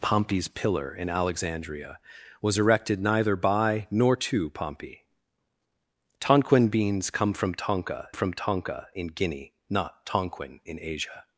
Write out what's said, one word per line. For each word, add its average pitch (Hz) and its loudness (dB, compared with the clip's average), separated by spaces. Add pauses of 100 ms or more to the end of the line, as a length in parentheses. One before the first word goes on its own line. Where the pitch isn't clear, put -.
Pompey's 104 0
Pillar, 76 -2
in 87 -6
Alexandria, 82 -4 (420)
was 104 0
erected 107 4
neither 107 2
by 104 2
nor 123 4
to 98 -2
Pompey. - -10 (1120)
Tonquin 135 6
beans 101 0
come 104 0
from 92 -2
Tonka 90 -4
from 92 -2
Tonka, 92 -4
in 90 -6
Guinea, 78 -4 (160)
not 95 -4
Tonquin, 82 -4
in 78 -10
Asia. 80 -8 (120)